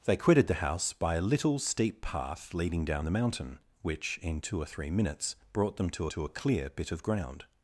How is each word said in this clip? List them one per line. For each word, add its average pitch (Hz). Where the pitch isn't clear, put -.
They 101
quitted 156
the 85
house 80
by 85
a 82
little 143
steep -
path 71
leading 85
down 76
the 78
mountain, 101
which -
in 78
two 90
or 76
three 76
minutes 92
brought 101
them 90
to 82
to 76
a 73
clear 85
bit -
of 80
ground. 76